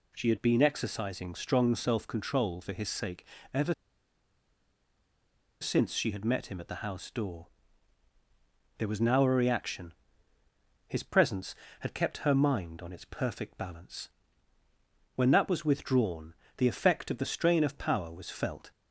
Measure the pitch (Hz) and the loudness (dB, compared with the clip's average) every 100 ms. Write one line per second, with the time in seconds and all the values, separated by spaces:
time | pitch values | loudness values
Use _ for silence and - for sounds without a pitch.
0 | _ - 117 110 117 120 147 - - - | _ -2 0 2 4 6 4 4 -6 -4
1 | 101 92 90 87 - 127 120 117 - 113 | -6 -6 -8 -8 0 4 4 2 2 0
2 | - 110 - 139 104 87 95 95 104 - | 0 -6 -2 0 0 -4 -8 -6 -6 -4
3 | 104 90 - - - 131 147 165 _ _ | -6 -8 -14 -20 -6 -2 0 -2 _ _
4 | _ _ _ _ _ _ _ _ _ _ | _ _ _ _ _ _ _ _ _ _
5 | _ _ _ _ _ _ - 160 110 - | _ _ _ _ _ _ 0 2 2 0
6 | 113 98 110 - - 90 - 95 107 92 | -4 -2 -2 -2 -4 -10 -8 -6 -6 -8
7 | - - 101 85 85 _ _ _ _ _ | -8 -4 -4 -6 -14 _ _ _ _ _
8 | _ _ _ _ _ _ _ - 104 104 | _ _ _ _ _ _ _ -6 -4 0
9 | 117 131 135 131 123 120 - - 87 - | 2 4 4 4 2 0 -4 -10 -12 -14
10 | _ _ _ _ _ _ _ _ _ 127 | _ _ _ _ _ _ _ _ _ -6
11 | - 190 156 95 - - - - - - | 0 2 4 0 -8 -16 -20 -8 -8 -2
12 | 170 - 151 139 143 123 85 80 87 90 | -4 0 2 4 4 2 -4 -10 -10 -12
13 | - - 127 - 104 - 92 85 92 - | -14 -4 -4 -4 -8 -6 -10 -10 -14 -14
14 | - _ _ _ _ _ _ _ _ _ | -16 _ _ _ _ _ _ _ _ _
15 | _ - 127 139 113 180 151 139 - 127 | _ 2 4 6 4 0 2 0 2 2
16 | 104 82 80 - _ - 123 - 185 - | 2 -4 -10 -18 _ 0 0 4 2 2
17 | - 127 - - 170 170 147 - - 117 | -4 -4 -4 0 2 4 2 -2 -2 -2
18 | 85 85 - - 85 76 - _ _ | -2 -10 -12 -6 -4 -6 -14 _ _